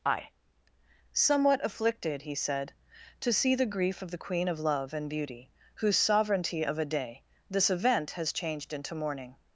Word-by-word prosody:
"I -, -, 0 dB, 0.8 s
somewhat 280 Hz, -2 st, +5 dB
afflicted," 210 Hz, -10 st, -1 dB
he 150 Hz, -1 st, -6 dB
said, 140 Hz, -1 st, -2 dB, 0.5 s
"to 245 Hz, -, 0 dB
see 260 Hz, +4 st, +4 dB
the 260 Hz, -1 st, +2 dB
grief 190 Hz, -2 st, -1 dB
of 190 Hz, -, -7 dB
the 175 Hz, -, -6 dB
Queen 180 Hz, +1 st, -2 dB
of 170 Hz, -3 st, -2 dB
Love 145 Hz, -2 st, -1 dB
and 150 Hz, -1 st, -4 dB
Beauty, 145 Hz, -5 st, -6 dB, 0.2 s
whose 210 Hz, -2 st, +2 dB
sovereignty 200 Hz, -6 st, +3 dB
of 155 Hz, -, -2 dB
a 155 Hz, -, +1 dB
day 135 Hz, -4 st, -4 dB, 0.3 s
this 195 Hz, 0 st, +5 dB
event 190 Hz, -3 st, +2 dB
has 165 Hz, -4 st, -2 dB
changed 155 Hz, -3 st, -4 dB
into 145 Hz, +3 st, -6 dB
mourning. 140 Hz, -5 st, -5 dB
165 Hz, 170 wpm, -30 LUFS, 145-205 Hz, 0.8 s, somewhat